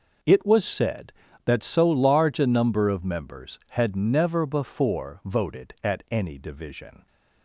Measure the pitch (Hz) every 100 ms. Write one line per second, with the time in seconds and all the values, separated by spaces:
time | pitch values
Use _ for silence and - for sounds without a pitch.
0 | _ _ - 190 202 220 - - 104 -
1 | - _ _ - - 120 - - 170 143
2 | 135 147 160 131 131 120 120 104 104 95
3 | 92 85 65 65 65 - _ - 117 95
4 | 107 139 170 165 151 147 135 - 131 85
5 | 69 73 98 113 90 - - - 104 95
6 | - 113 90 71 76 71 78 - - -
7 | _ _ _ _